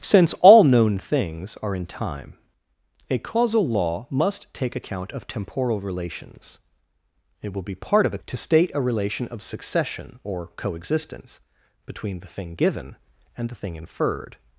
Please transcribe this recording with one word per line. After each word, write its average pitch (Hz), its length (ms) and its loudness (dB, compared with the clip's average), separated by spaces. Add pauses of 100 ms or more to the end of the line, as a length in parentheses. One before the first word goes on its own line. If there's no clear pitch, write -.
Since 180 360 6
all 208 240 12
known 113 340 6
things 90 640 -4
are 101 140 -2
in 90 100 -4
time, 78 520 -8 (720)
a 131 80 0
causal 220 500 0
law 95 420 0
must 156 440 -2
take 127 200 -4
account - 380 -6
of - 160 -10
temporal 113 540 -2
relations. - 760 -8 (840)
It 104 100 -6
will 92 120 -6
be 95 120 -6
part 202 300 2
of 101 80 0
the 95 120 -8
to - 100 -6
state 165 380 2
a 147 80 0
relation 113 460 -2
of 107 140 -10
succession - 800 -6
or 90 260 -6 (100)
coexistence - 840 -6 (460)
between 95 340 -8
the 90 60 -16
thing 85 300 -10
given 110 400 -2 (420)
and 117 100 -4
the 120 60 -8
thing 87 220 -8
inferred. 82 600 -6 (240)